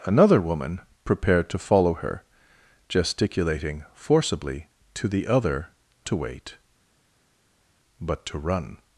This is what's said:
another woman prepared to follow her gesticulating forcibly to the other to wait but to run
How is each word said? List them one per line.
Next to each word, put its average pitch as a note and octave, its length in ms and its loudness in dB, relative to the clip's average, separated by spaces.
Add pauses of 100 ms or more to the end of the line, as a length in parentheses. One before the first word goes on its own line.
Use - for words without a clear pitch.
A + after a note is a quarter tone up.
another C#3 360 6
woman E2 400 -4 (240)
prepared F2+ 440 2
to F#2 100 -6
follow F2+ 360 4
her - 280 -8 (640)
gesticulating D#2+ 960 -2 (100)
forcibly D2 760 -2 (240)
to - 140 -6
the G2 200 -2
other F2 420 0 (380)
to A2+ 80 -2
wait B1+ 420 -10 (1400)
but D#2+ 260 -6
to - 120 -10
run E2 400 -6 (200)